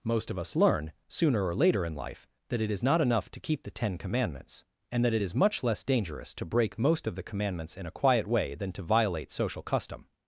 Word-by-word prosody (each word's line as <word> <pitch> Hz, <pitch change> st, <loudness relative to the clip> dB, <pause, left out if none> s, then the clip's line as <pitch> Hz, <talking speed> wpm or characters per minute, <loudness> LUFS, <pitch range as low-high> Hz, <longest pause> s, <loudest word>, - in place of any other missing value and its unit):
Most 115 Hz, -1 st, -1 dB
of -, -, -4 dB
us -, -, 0 dB
learn, 80 Hz, +1 st, +3 dB
sooner 125 Hz, -, +2 dB
or 85 Hz, -, -1 dB
later 150 Hz, -, +3 dB
in 80 Hz, -2 st, -5 dB
life, -, -, -9 dB, 0.2 s
that 120 Hz, -, -1 dB
it 110 Hz, -1 st, 0 dB
is 100 Hz, -2 st, -1 dB
not 150 Hz, +7 st, +4 dB
enough 120 Hz, -6 st, +2 dB
to -, -, -12 dB
keep 155 Hz, -3 st, -2 dB
the -, -, -10 dB
ten 100 Hz, -7 st, -3 dB
commandments, 95 Hz, -, -3 dB, 0.3 s
and 120 Hz, 0 st, +2 dB
that 120 Hz, -, +3 dB
it 110 Hz, -2 st, +2 dB
is 95 Hz, -3 st, -2 dB
much 210 Hz, +2 st, +3 dB
less 115 Hz, -4 st, +1 dB
dangerous 110 Hz, -, -1 dB
to -, -, -6 dB
break 115 Hz, +5 st, 0 dB
most 155 Hz, +7 st, +2 dB
of 90 Hz, -, -3 dB
the 95 Hz, -, -5 dB
commandments 95 Hz, -5 st, -4 dB
in 95 Hz, -3 st, -8 dB
a -, -, -7 dB
quiet 125 Hz, -1 st, +3 dB
way 120 Hz, 0 st, 0 dB
than 100 Hz, -2 st, -5 dB
to 95 Hz, +2 st, -8 dB
violate 100 Hz, -4 st, +1 dB
social -, -, 0 dB
custom. -, -, -2 dB
110 Hz, 240 wpm, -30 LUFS, 90-125 Hz, 0.3 s, not